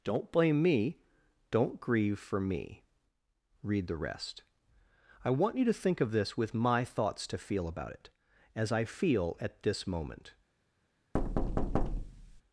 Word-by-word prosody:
"Don't - - -2
blame 160 -2 +5
me; 170 - +3 0.5
don't - - +2
grieve 105 -4 +2
for 100 - -3
me. 95 -2 -4 0.8
Read 100 -2 0
the 85 -1 -4
rest. - - -6 0.8
I - - +1
want 180 - +3
you 260 - +4
to 225 - +5
think 185 -5 0
of 130 -7 +3
this 105 -2 +1
with 110 -2 -1
my 120 +1 +4
thoughts 125 - -2
to - - -5
feel 95 -4 -3
about 80 -3 -7
it - - -17 0.5
as 110 0 -1
I 115 0 +2
feel 85 -5 +1
at 105 -2 -7
this 105 - 0
moment. 85 -8 -7
110 Hz, 145 wpm, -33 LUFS, 100-125 Hz, 0.8 s, blame